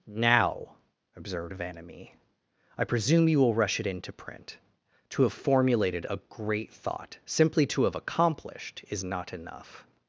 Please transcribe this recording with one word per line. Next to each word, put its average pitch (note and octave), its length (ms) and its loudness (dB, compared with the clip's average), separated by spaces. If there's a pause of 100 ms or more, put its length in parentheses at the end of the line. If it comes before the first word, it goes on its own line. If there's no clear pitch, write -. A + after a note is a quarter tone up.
"Now," A2 680 2 (400)
observed F2+ 380 -6
Vanamee, F2 640 -12 (640)
"I A#2+ 80 0
presume C#3+ 440 4
you D#3 100 4
will A#2+ 160 4
rush G#2+ 260 2
it G2+ 60 -4
into F#2 260 -6
print. - 460 -16 (520)
To C#3 120 2
have A#2+ 100 4
formulated A#2 760 2
a G2 200 -6
great G#2+ 420 -4
thought, - 540 -8
simply D#3+ 420 2
to C3 180 0
have F2+ 100 2
accomplished, - 960 -2
is F#2+ 160 -6
not F2+ 280 -6
enough." E2 540 -14 (220)